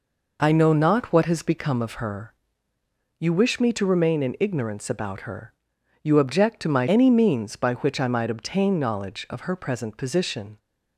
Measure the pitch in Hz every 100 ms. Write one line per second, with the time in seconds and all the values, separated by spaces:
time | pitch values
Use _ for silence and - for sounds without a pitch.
0 | _ _ _ _ 151 160 160 156 156 226
1 | - 165 160 165 - 160 151 123 113 -
2 | 113 101 110 _ _ _ _ _ _ _
3 | _ _ 165 165 247 - 240 233 190 180
4 | 165 156 131 - 208 165 113 104 - 113
5 | 104 95 - 98 113 _ _ _ _ _
6 | 151 151 135 147 214 - 170 135 127 214
7 | 262 233 226 127 104 - 123 123 143 -
8 | 127 120 113 117 - 190 196 180 127 104
9 | 98 - - 123 - 185 - 123 110 -
10 | 131 175 180 120 104 107 _ _ _